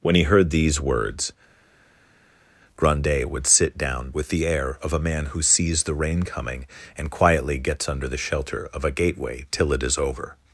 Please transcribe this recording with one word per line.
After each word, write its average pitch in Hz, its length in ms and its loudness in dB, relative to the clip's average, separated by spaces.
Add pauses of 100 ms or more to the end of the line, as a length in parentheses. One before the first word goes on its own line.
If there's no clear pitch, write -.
When 87 120 4
he 87 80 6
heard 92 260 4
these 78 320 2
words, 58 500 -2 (1500)
Grandet 71 540 2
would 67 160 -4
sit - 280 4
down 65 380 -4
with 76 160 -4
the 82 180 0
air 69 340 -2
of 78 100 -4
a 82 80 0
man 78 280 -2
who 80 160 -4
sees 82 400 2
the 80 100 -2
rain 78 300 0
coming 64 440 -6 (320)
and 73 140 -8
quietly 73 480 4
gets 71 300 -4
under 67 180 -4
the 64 100 -4
shelter - 560 -4
of 73 120 -6
a 73 60 2
gateway 69 600 -2
till 76 220 2
it 65 100 0
is 64 140 0
over. 69 400 -4 (160)